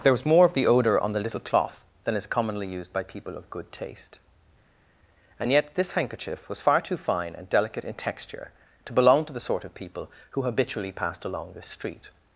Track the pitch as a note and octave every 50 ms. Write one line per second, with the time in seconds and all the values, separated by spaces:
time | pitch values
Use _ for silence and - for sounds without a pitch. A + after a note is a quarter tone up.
0 | - C#3 B2+ A#2+ - D3+ D#3+ F3 F3+ E3+ F3 C#3 B2+ G2+ A#2+ B2+ A#2 A2 G#2 -
1 | - G#2+ G#2 G#2+ G2+ A2+ - - - - - G#2 - - - - - _ _ _
2 | _ A2+ A2 G#2 F#2+ - - B2 A2+ A2 G#2 G#2 G2+ F#2+ F#2 F2+ F2 - - F#2+
3 | F#2 - - G#2 - F#2 F2 E2+ F2+ _ - F2+ F2 _ - - - - - -
4 | - - - - _ _ _ _ _ _ _ _ _ _ _ _ _ _ _ _
5 | _ _ _ _ _ _ _ _ A#2 A#2+ C3+ D3 - - _ - F#3 - - F#3
6 | C#3 - - - - - D#2+ - - - G#2 - - D3 C#3+ E3 E3+ - F#3 -
7 | - - G2+ F2 F2 E2+ E2 - F#2+ - - G#2 G#2+ A2+ - A#2+ - F#2 A2+ -
8 | - - - - - - - - - - _ _ _ _ _ _ _ - A#2 B2
9 | B2+ B2+ C3 D3+ D#3 D3+ C#3 A#2+ - - G#2+ F2+ - F#2 _ - G2 F2 - F2
10 | D#2 - - - - _ - C#3 B2+ B2+ A2+ B2 B2 - - A#2 F#2+ G2 F#2 -
11 | - E2+ E2+ - - G2 F#2 E2 E2 F2 F2 F2 - - - _ - G#2+ - -
12 | - - _ _ _ _ _